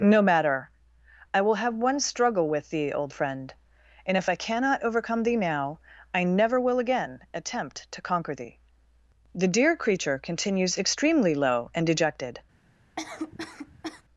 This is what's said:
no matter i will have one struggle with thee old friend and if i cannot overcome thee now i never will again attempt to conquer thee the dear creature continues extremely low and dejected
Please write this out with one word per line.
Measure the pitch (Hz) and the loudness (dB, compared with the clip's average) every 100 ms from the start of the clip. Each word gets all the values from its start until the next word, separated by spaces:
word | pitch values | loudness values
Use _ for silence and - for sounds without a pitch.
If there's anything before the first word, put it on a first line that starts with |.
no | 202 214 | 6 6
matter | 196 170 151 135 123 _ _ _ - - - | 6 4 2 0 -4 _ _ _ -20 -20 -2
i | 196 | 0
will | 202 | 2
have | 208 240 | 2 -2
one | 220 247 277 | 0 0 0
struggle | - - 240 202 156 | -2 2 2 2 0
with | 151 - | -2 -2
thee | 160 143 | -4 -2
old | 139 143 | -2 -6
friend | - 143 135 131 - _ _ _ - - | -4 -4 -4 -12 -18 _ _ _ -12 -2
and | 190 | 0
if | 180 | 0
i | 175 | -4
cannot | - 226 269 277 | -2 0 0 0
overcome | 233 226 220 233 | 0 -2 -2 -2
thee | 226 240 | 0 0
now | 175 147 139 160 - - - | 0 -2 -4 -8 -18 -20 -6
i | 180 | -2
never | 180 185 226 254 | 2 2 2 2
will | 247 247 | 2 0
again | 233 247 139 127 - | 0 -2 -2 -10 -12
attempt | 170 - 240 147 - - | -12 -8 -8 -8 -12 -16
to | - | -16
conquer | - 175 165 135 | -4 -4 -2 -10
thee | 117 _ _ _ _ _ _ _ _ | -10 _ _ _ _ _ _ _ _
the | 180 185 | 0 2
dear | 208 294 330 | 4 4 2
creature | - 190 156 135 | 0 0 -2 -4
continues | - 170 208 190 185 - | -4 -6 -2 0 0 0
extremely | 196 - 294 330 185 | -4 0 2 4 2
low | 143 135 120 120 | 2 2 0 -2
and | 165 165 | -2 0
dejected | 160 156 - 127 - _ _ _ _ _ - 311 - 320 - 330 - 294 - 320 - _ | 2 0 -2 -12 -12 _ _ _ _ _ -14 -14 -12 -14 -12 -16 -16 -20 -14 -16 -16 _